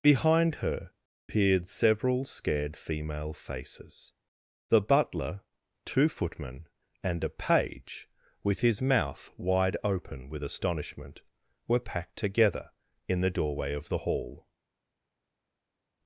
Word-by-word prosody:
Behind 160 +3 +5
her, - - -3 0.4
peered 95 -4 +3
several 125 +6 +4
scared 75 - -1
female 75 -1 -5
faces. 65 -4 -7 0.6
The 110 - +7
butler, 110 -4 +1 0.4
two 140 +3 +4
footmen, 75 - -6 0.4
and 85 -3 -1
a - - 0
page, - - -1 0.3
with 100 +1 0
his 120 -2 +3
mouth 130 -2 +1
wide 95 +1 +1
open 90 -10 -3
with 75 -1 -7
astonishment, 75 -2 -3 0.5
were 120 +1 +3
packed 95 -6 -7
together 105 -1 +2 0.4
in 90 -1 +1
the 95 - +3
doorway 75 -4 -2
of 75 - -6
the - - 0
hall. - - -4
95 Hz, 110 wpm, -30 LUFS, 75-115 Hz, 0.6 s, The